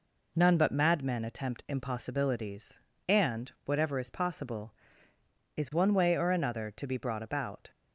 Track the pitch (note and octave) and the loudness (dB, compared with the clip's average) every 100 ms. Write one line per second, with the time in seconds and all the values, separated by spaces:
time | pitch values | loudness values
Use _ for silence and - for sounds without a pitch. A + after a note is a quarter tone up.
0 | _ _ _ - F3+ E3+ D#3 C#3+ D#3 E3 | _ _ _ 4 4 6 2 2 2 2
1 | C3+ B2 A2+ - C3 A#2+ - C3+ C3 B2 | 0 -2 -4 -4 -4 -4 -4 -4 -2 -4
2 | - C3 C#3 A#2+ G#2 G2+ - - _ _ | -2 0 0 0 -4 -8 -14 -20 _ _
3 | - G#3 D3 A2+ B2 _ - D3 D3+ C3+ | 0 2 2 -2 -8 _ -2 0 2 0
4 | B2 - F3+ - A#2+ A2 F#2+ _ _ - | -4 -2 -4 -2 -6 -4 -6 _ _ -20
5 | _ _ _ _ _ - D3+ D#3 G3 G3 | _ _ _ _ _ -6 -2 2 2 4
6 | F3 D#3+ F3 F3+ C3+ A2+ G#2+ - B2+ B2+ | 4 4 2 2 0 -2 -6 -6 -4 -4
7 | B2 A2 A2 C#3+ A2+ G2+ - _ _ | -2 -4 -4 -4 -4 -8 -16 _ _